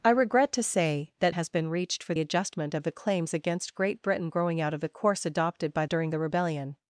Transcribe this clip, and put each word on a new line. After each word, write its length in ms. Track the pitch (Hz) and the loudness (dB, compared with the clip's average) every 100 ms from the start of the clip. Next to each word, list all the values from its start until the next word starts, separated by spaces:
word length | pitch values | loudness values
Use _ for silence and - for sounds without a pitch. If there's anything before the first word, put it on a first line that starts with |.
I 60 | 233 | 4
regret 420 | 240 233 247 277 | 4 4 4 4
to 100 | - | 0
say 500 | 226 196 165 147 156 _ | 0 2 2 0 -4 _
that 160 | 180 | 0
has 180 | 170 160 | 0 -2
been 220 | 170 165 | -2 -2
reached 320 | 170 180 - | -2 -2 -6
for 140 | - 160 | -2 -2
adjustment 560 | 156 175 196 - 147 | 0 -2 -2 -4 -4
of 80 | 156 | -2
the 80 | 156 | -4
claims 420 | - - 185 165 | -4 -2 0 0
against 440 | 165 175 175 - - | -2 -2 -4 -6 -2
Great 260 | 190 - | -2 -2
Britain 260 | 196 190 165 | -2 -2 -2
growing 320 | 175 175 165 | 0 0 0
out 140 | 151 | 0
of 60 | 151 | -2
the 80 | 156 | -6
course 360 | - 208 196 | 0 0 0
adopted 480 | - 156 165 - 160 | -2 0 0 0 -4
by 140 | 160 156 | -2 0
during 220 | 165 160 | 0 0
the 80 | 156 | -2
rebellion. 580 | 156 175 175 151 139 143 _ | 0 0 0 -2 -6 -10 _